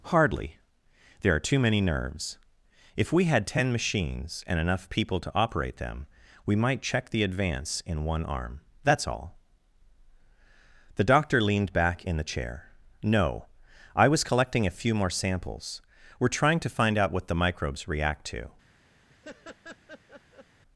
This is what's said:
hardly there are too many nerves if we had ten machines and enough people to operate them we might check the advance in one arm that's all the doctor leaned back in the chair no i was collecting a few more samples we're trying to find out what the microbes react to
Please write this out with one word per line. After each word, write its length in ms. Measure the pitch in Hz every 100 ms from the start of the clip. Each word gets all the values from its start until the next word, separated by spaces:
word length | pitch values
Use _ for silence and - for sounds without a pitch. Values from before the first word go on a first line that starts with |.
hardly 520 | - 170 147 71 - - _ _ _ _ - -
there 140 | 101
are 40 | 76
too 200 | - 139
many 200 | 117 104
nerves 600 | 95 71 64 76 - - _ _ _ _ -
if 180 | - 110
we 120 | 165
had 200 | 175 131
ten 260 | 98 123 127
machines 720 | 117 - 110 76 62 73 - -
and 120 | 85
enough 300 | 82 92 -
people 300 | - 107 92
to 120 | -
operate 420 | 98 113 82 64 -
them 300 | 62 58 69 _ - -
we 100 | -
might 260 | 104 120 127
check 300 | - - -
the 100 | 113
advance 600 | 101 90 95 65 78 -
in 180 | - 78
one 220 | 78 80
arm 360 | 80 67 60 65 _ -
that's 240 | 143 - -
all 320 | 57 82 - _ _ _ _ _ _ - - _ _ _ _ _ - -
the 80 | -
doctor 360 | 101 135 147 131
leaned 320 | 104 101 98
back 320 | 90 85 87
in 120 | 92 80
the 80 |
chair 480 | 78 - 60 62 - - - _
no 460 | 104 110 78 57 - - - - -
i 140 | - 120
was 160 | 156
collecting 460 | - 123 127 123 98
a 120 | -
few 140 | 117
more 160 | 110 92
samples 720 | - 95 92 - 53 - - _ _ - -
we're 80 | 123
trying 320 | - 147 165
to 100 | 120
find 260 | - 110 107
out 160 | 98
what 140 | 90 -
the 100 | 85
microbes 520 | 90 87 76 69 -
react 360 | 76 76 73 -
to 260 | - 58 - _ _ _ _ _ _ 302 - 330 - 330 - _ 311 _ 285 _ - - _ _